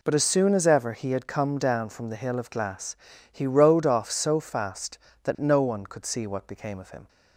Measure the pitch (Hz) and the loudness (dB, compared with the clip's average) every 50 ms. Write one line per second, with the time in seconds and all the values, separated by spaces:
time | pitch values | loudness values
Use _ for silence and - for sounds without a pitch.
0 | _ - 147 147 - - - 190 190 196 202 190 160 170 151 139 120 117 110 - | _ 2 2 2 2 2 2 2 4 4 4 4 6 6 4 4 4 -2 -8 -6
1 | - 131 131 131 - - - 151 139 143 143 139 143 135 120 117 113 104 - - | -6 -4 -4 -4 -4 -4 -4 -2 -2 -2 -2 0 0 0 0 0 -2 -6 -8 -10
2 | 120 113 110 101 120 127 123 123 117 - - 120 107 98 95 - - - - _ | -10 -10 -8 -6 -6 -4 -4 -4 -6 -6 -6 -6 -4 -4 -6 -10 -12 -14 -14 _
3 | - - - - - _ _ - 139 135 131 143 151 156 160 165 151 151 123 113 | -20 -20 -20 -20 -20 _ _ -6 -6 2 6 8 8 8 8 4 2 2 0 0
4 | 104 - - - - 156 156 160 - - - 120 104 98 92 - - - - _ | -2 -4 -6 -4 0 0 0 -2 -2 -4 -6 -6 -6 -6 -8 -10 -14 -14 -14 _
5 | _ - _ _ _ - - - 143 147 147 139 135 127 113 101 98 - - 113 | _ -20 _ _ _ -6 -4 -2 2 2 2 2 2 0 -4 -6 -8 -12 -16 -12
6 | - - - 127 113 101 98 95 - - 101 - - 107 101 95 92 - - - | -10 -8 -6 -6 -6 -6 -6 -8 -8 -12 -16 -12 -10 -10 -10 -10 -12 -16 -18 -18
7 | 98 _ _ _ _ _ _ | -18 _ _ _ _ _ _